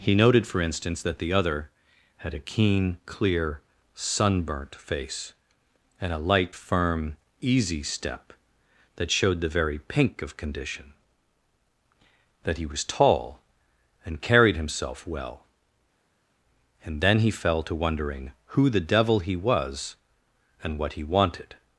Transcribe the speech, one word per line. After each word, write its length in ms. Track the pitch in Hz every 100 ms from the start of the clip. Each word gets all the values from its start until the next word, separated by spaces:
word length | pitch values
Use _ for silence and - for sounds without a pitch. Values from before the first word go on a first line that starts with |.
He 140 | -
noted 320 | 101 117 120 -
for 120 | 95
instance 440 | 82 78 87 85
that 160 | 87 78
the 160 | 82
other 380 | 98 85 76 76 _ _ _ _ _
had 100 | 87
a 140 | 78 -
keen, 480 | - 107 98 95 87
clear, 560 | - - 104 87 78 73 _ _ _
sunburnt 800 | - - - 104 95 76 71 69
face, 600 | - - 76 67 - - _ _ _ _ _ _ _
and 140 | 92
a 120 | 80 82
light, 300 | 98 90
firm, 640 | - - 92 87 82 78 76 _ _
easy 400 | 131 127 92 80
step, 540 | 71 - - - _ - _ _ _ _ _ -
that 140 | 87
showed 300 | - 101 85
the 80 | 80
very 300 | 85 78 73
pink 420 | - 147 135 -
of 160 | 73 -
condition, 560 | 78 69 65 - 71 _ _ _ _ _ _ _ _ _ _ _ _ _ _ _
that 160 | - 85
he 80 | 78
was 180 | 73
tall, 560 | - - 139 76 60 - _ _ _ _ _ _
and 160 | 87 76
carried 340 | - 120 113
himself 520 | 80 78 - 65 64 -
well, 400 | 76 62 60 _ _ _ _ _ _ _ _ _ _ _ _ _ _
and 160 | - 76
then 200 | 95 107
he 100 | 110
fell 320 | - 85 80
to 140 | - 80
wondering 560 | 82 78 73 69 67 - _
who 240 | - 139
the 180 | 104 80
devil 320 | 104 113 110
he 160 | 87 90
was 600 | 104 107 67 69 - - _ _ _ _ _ _
and 160 | 82 76
what 140 | 73
he 100 | -
wanted. 540 | 76 92 95 - - - _